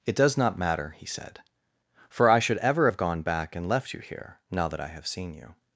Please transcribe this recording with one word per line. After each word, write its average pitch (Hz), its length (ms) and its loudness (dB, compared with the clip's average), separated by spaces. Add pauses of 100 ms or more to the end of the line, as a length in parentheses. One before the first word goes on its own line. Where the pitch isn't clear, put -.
"It 110 120 -2
does 135 220 4
not 113 200 2
matter," 82 340 -2
he - 140 -20
said, - 360 -12 (680)
"for 120 200 4
I 117 100 8
should 113 180 0
ever 143 300 2
have 110 120 4
gone 85 260 0
back 82 320 -4
and 87 120 -6
left 123 260 -2
you - 60 -12
here, - 400 -16 (120)
now 87 180 0
that 78 120 -6
I 73 60 -6
have 80 200 -12
seen 90 280 -10
you." 65 200 -18 (200)